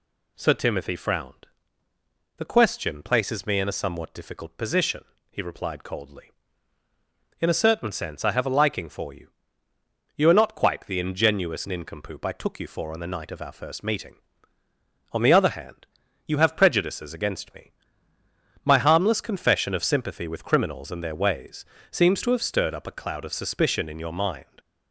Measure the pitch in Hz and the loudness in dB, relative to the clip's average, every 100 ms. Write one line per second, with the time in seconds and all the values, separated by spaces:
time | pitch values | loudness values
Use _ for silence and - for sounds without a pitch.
0 | _ _ _ _ - 143 120 101 - 87 | _ _ _ _ 0 2 2 0 -2 -4
1 | - 90 65 _ - _ _ _ _ _ | -2 -2 -4 _ -20 _ _ _ _ _
2 | _ _ _ _ 156 233 233 - - 73 | _ _ _ _ 2 6 6 2 -6 -6
3 | - 120 107 107 - 101 98 - 95 85 | 0 0 2 -4 0 0 0 0 -2 -2
4 | 80 - - 90 85 - - 175 - - | -6 -10 -12 -10 -12 -6 -2 0 -2 -6
5 | _ _ _ - 87 - 87 76 - 78 | _ _ _ -8 -8 -4 -6 -6 -8 -8
6 | 71 69 - _ _ _ _ _ _ _ | -8 -18 -20 _ _ _ _ _ _ _
7 | _ _ _ _ 170 165 220 220 113 - | _ _ _ _ 0 4 4 4 -2 -4
8 | 85 76 107 101 127 131 151 - 80 - | -8 -2 0 0 2 2 2 0 -8 -8
9 | 76 69 - _ _ _ _ _ _ _ | -8 -10 -20 _ _ _ _ _ _ _
10 | _ - 156 190 220 - 92 76 - 92 | _ 2 6 6 4 2 0 0 -4 -2
11 | 90 92 110 104 87 78 98 90 82 78 | -2 2 2 2 -2 -4 -6 -6 -6 -12
12 | - 76 95 - 101 - 78 - 78 82 | -12 -6 -6 -4 -8 -6 -10 -6 -8 -6
13 | 87 90 78 85 73 - 76 - 104 107 | -6 -6 -8 -10 -12 -10 -12 -8 -6 -6
14 | 71 _ _ _ _ _ _ _ _ _ | -8 _ _ _ _ _ _ _ _ _
15 | _ 110 120 180 185 - 65 - _ _ | _ 2 6 6 4 -2 -14 -18 _ _
16 | _ _ - 143 156 - 190 113 80 - | _ _ -4 2 2 6 4 4 -2 -8
17 | 73 80 104 95 - - - _ _ _ | -12 -2 -2 -2 -10 -18 -20 _ _ _
18 | _ _ _ _ _ - 143 135 139 165 | _ _ _ _ _ -6 2 4 6 6
19 | 190 220 - 202 - 98 - 92 - 139 | 4 0 -2 0 2 2 0 -2 0 0
20 | 117 - 85 80 - 147 90 67 78 87 | -2 -6 -6 -6 0 2 2 -4 -8 -6
21 | 82 80 101 73 65 - - - - - | -6 0 0 0 -8 -18 -20 -20 -16 2
22 | 175 190 - 247 - - 85 76 - - | 2 4 0 0 0 0 0 -2 -10 -8
23 | - 76 76 - - - 165 - 80 80 | -8 -6 -8 -8 -8 -2 0 0 -4 -6
24 | 82 87 101 73 - - _ _ _ | -6 -2 -2 -4 -14 -20 _ _ _